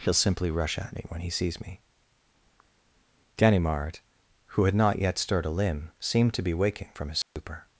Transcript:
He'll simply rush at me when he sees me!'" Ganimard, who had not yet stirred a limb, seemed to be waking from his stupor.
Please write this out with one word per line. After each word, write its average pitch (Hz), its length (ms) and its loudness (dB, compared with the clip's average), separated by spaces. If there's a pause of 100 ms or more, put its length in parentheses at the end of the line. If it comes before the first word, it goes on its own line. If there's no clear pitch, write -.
He'll 92 120 2
simply 90 380 2
rush 80 260 -2
at - 180 -10
me - 160 -8
when 85 120 -8
he 87 80 -6
sees 87 320 -4
me!'" - 200 -14 (1600)
Ganimard, 80 640 4 (540)
who 101 120 4
had 95 100 4
not 104 240 4
yet 92 200 0
stirred 87 260 0
a 78 60 -2
limb, 80 480 -2
seemed 117 340 2
to 104 100 -4
be 87 100 0
waking 98 400 -2
from - 160 -8
his 76 100 -6
stupor. - 480 -10 (140)